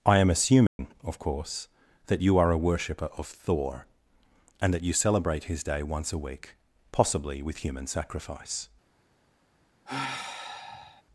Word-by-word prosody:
I 100 -1 +8
am 95 -2 +7
assuming 115 +7 +6 0.2
(of - - -8
course) - - -5 0.4
that - - +1
you 95 0 +6
are 85 -1 +6
a 85 - +4
worshipper 85 +1 -1
of - - -8
Thor, 70 -3 -3 0.7
and 95 -2 +2
that 85 - -1
you 90 -1 -1
celebrate 90 -8 +3
his 85 -2 -5
day 75 -1 -3
once 75 +1 -4
a - - -3
week, 70 -3 -11 0.4
possibly 70 -1 +1
with 80 +1 -6
human 65 0 -6
sacrifice. 65 - -6
80 Hz, 135 wpm, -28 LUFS, 75-90 Hz, 0.7 s, I